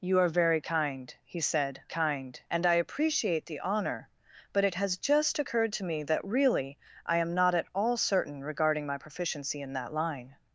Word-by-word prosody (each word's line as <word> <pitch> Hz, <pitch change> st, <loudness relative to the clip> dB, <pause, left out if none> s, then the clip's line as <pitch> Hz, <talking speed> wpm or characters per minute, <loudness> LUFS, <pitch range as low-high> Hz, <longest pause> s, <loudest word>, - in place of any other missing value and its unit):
"You 185 Hz, +1 st, +2 dB
are 180 Hz, -1 st, +5 dB
very 165 Hz, -1 st, +3 dB
kind," 145 Hz, -6 st, -2 dB
he 170 Hz, -, -8 dB
said, 140 Hz, -3 st, 0 dB
kind, 145 Hz, -6 st, -2 dB
"and 170 Hz, +1 st, 0 dB
I 175 Hz, -, +6 dB
appreciate 170 Hz, -, +1 dB
the 155 Hz, -3 st, -7 dB
honor; 205 Hz, +3 st, -2 dB, 0.4 s
but 200 Hz, 0 st, +3 dB
it 195 Hz, -3 st, +1 dB
has 190 Hz, 0 st, 0 dB
just 295 Hz, +7 st, +2 dB
occurred 230 Hz, -6 st, +1 dB
to 200 Hz, -, -3 dB
me 160 Hz, -3 st, -2 dB
that 155 Hz, +5 st, 0 dB
really 200 Hz, -, +1 dB, 0.3 s
I 170 Hz, 0 st, +2 dB
am 170 Hz, 0 st, -1 dB
not 180 Hz, 0 st, +4 dB
at 170 Hz, -, 0 dB
all 220 Hz, +6 st, +1 dB
certain 145 Hz, -11 st, 0 dB
regarding 155 Hz, 0 st, 0 dB
my 140 Hz, -1 st, -3 dB
proficiency 150 Hz, -1 st, -4 dB
in 135 Hz, -1 st, -8 dB
that 130 Hz, 0 st, -5 dB
line." 145 Hz, -5 st, -3 dB
165 Hz, 190 wpm, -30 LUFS, 145-185 Hz, 0.4 s, I